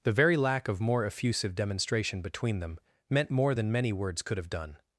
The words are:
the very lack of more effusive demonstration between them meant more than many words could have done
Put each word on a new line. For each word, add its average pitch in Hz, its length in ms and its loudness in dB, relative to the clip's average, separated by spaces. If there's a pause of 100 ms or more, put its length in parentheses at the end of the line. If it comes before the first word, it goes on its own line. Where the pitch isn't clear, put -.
the 120 80 2
very 151 240 6
lack 131 320 0
of 98 140 -2
more 117 240 2
effusive 107 480 -2
demonstration 101 680 -2
between 104 340 -2
them 82 220 -8 (280)
meant 139 220 2
more 135 240 2
than 110 200 0
many 120 200 2
words 95 300 -4
could 104 160 -4
have 87 100 -6
done 80 320 -8 (180)